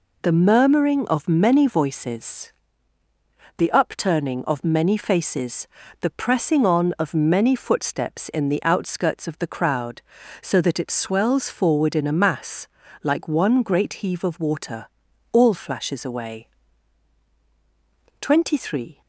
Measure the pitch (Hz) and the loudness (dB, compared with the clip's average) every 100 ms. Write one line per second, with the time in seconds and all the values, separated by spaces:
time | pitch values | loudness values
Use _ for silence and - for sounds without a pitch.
0 | _ _ 180 165 185 226 277 294 285 285 | _ _ 0 4 6 6 6 4 2 0
1 | 247 156 - 160 214 277 285 160 143 - | 0 -2 2 2 4 4 4 2 -2 -4
2 | 127 117 - - - _ _ _ _ _ | -8 -8 -10 -16 -20 _ _ _ _ _
3 | _ _ _ _ - - 170 277 254 - | _ _ _ _ -20 -2 2 2 2 -2
4 | 196 160 139 127 - 147 165 160 170 208 | 0 0 0 -4 -4 -2 0 2 2 0
5 | - 180 - 139 123 - - - - - | 0 0 0 -6 -6 -8 -16 -20 -20 -6
6 | 175 - - 247 - 302 214 170 175 - | -6 -4 -2 -2 2 2 4 4 2 0
7 | 160 160 151 180 233 262 - 170 - - | -2 2 4 4 2 0 0 -2 -2 -6
8 | 123 - - - 143 143 165 180 - - | -6 -8 -8 -4 -2 0 0 0 -2 -4
9 | 170 - - - 170 - 165 131 120 120 | -2 -2 -10 -6 -8 -2 -2 -2 -6 -10
10 | _ - - - - 185 175 170 - - | _ -20 -20 -18 0 2 2 0 -4 -6
11 | - 190 220 269 - - 170 147 151 156 | -2 0 2 0 -2 -2 0 2 2 0
12 | 143 160 202 139 - - - _ - - | 0 2 0 0 -10 -16 -18 _ -20 -8
13 | 151 151 160 156 196 254 226 180 202 - | -4 -4 -2 0 2 2 2 0 0 -4
14 | 196 180 185 165 156 151 - 113 - _ | -6 -4 -4 -4 -4 -4 -6 -10 -12 _
15 | _ _ _ 233 240 190 - 131 - 131 | _ _ _ 4 4 2 -6 -8 -6 -8
16 | 127 120 113 113 - _ _ _ _ _ | -6 -8 -8 -10 -16 _ _ _ _ _
17 | _ _ _ _ _ _ _ _ _ _ | _ _ _ _ _ _ _ _ _ _
18 | _ _ - 311 330 294 - 139 120 - | _ _ 2 2 2 -4 -4 -6 -8 -16